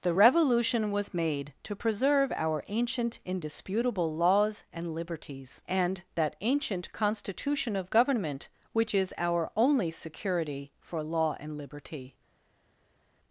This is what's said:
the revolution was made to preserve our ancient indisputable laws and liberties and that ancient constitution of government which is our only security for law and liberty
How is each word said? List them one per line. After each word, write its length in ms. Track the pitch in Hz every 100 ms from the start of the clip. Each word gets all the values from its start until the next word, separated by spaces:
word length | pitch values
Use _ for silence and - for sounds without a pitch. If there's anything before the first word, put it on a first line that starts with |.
the 120 | 180
revolution 800 | 170 220 311 294 240 226 233 214
was 200 | 202 202
made 400 | 170 165 143 143 _
to 120 | -
preserve 560 | 202 226 208 269 285 269
our 320 | - 160 156 -
ancient 500 | 214 240 - 233 -
indisputable 880 | - 185 156 - - 208 240 196 165
laws 480 | 156 170 202 214 208 -
and 240 | 165 170
liberties 680 | 160 170 160 - 135 131 - -
and 360 | 190 180 190 -
that 220 | - 156 -
ancient 540 | 220 285 - 180 -
constitution 800 | - 208 214 - 180 - 285 -
of 140 | 202 180
government 580 | 220 254 247 170 135 - _ _
which 240 | 220 226
is 180 | 196 185 -
our 340 | 175 175 165 -
only 340 | 262 277 170
security 800 | - 165 - 196 175 151 139 143 _
for 240 | - 165
law 320 | 151 165 160 135
and 160 | 151 151
liberty 580 | 143 147 - 147 131 _ _ _ _ _ _ _ _ _ _ _ _